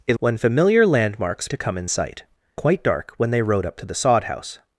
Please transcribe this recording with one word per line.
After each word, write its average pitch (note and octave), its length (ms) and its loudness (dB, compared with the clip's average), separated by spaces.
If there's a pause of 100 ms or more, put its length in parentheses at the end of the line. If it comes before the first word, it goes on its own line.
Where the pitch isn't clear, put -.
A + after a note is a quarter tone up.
It A#2 120 0
when A#2 180 0
familiar F#3 480 4
landmarks G#2+ 640 0
to - 80 -4
come F#2+ 200 -4
in F2+ 120 -6
sight, - 380 -6 (320)
quite F3+ 280 0
dark D#2+ 340 -2
when A#2 140 0
they A#2+ 100 2
rode G#2 240 0
up E2 120 -8
to - 80 -14
the - 80 -10
sod A#2 300 2
house. - 360 -10 (180)